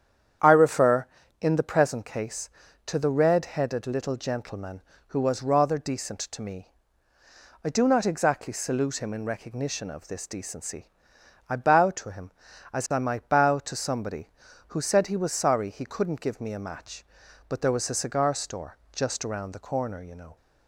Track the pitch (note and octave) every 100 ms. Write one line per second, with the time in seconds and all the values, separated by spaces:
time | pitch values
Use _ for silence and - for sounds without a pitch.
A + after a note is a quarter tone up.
0 | _ _ _ _ D3+ D#3 D#3 - B2+ B2
1 | C3 _ _ _ D#3+ D#3 - E3 D3 A#2+
2 | - A#2 A2 - - _ - _ - D#3
3 | D3 C#3 D#3 E3+ - - C3 B2 B2+ C3
4 | C#3 B2+ - A#2+ - G2 F#2+ F#2+ _ _
5 | _ C#3+ C3 B2 C3 C#3+ D3 D#3 - C3
6 | - G2+ - - G#2 F#2 - _ _ _
7 | _ _ _ - - _ D#3 A3+ B3+ B3+
8 | G#3 D#3+ D#3+ C#3+ - - - B2+ C#3 -
9 | A2 A2 A2 A2 A#2+ A#2+ C#3 - G2+ D2+
10 | - F#2 - G2 - F2 - D#2 - _
11 | _ _ _ _ - B2+ D3+ D#3 F#3 -
12 | A2+ F#2+ F2+ _ - - - C3 - C3+
13 | B2+ A#2+ _ C#3+ C#3+ C#3+ - - - B2
14 | G2+ E2 - _ - - _ D#3+ - G3+
15 | F#3+ G3 F3 - D3+ B2 G2+ - B2+ -
16 | F#3 D#3 C3+ A2 A2+ G#2 G2 E2 - -
17 | _ _ - - _ C3 C3+ B2 - B2
18 | B2+ C#3 C#3+ C#3 - G2 C#2+ - _ -
19 | C3 - A2+ G#2 G2 F#2+ - C3+ A#2+ F#2
20 | F2+ F2 E2+ D#2+ _ _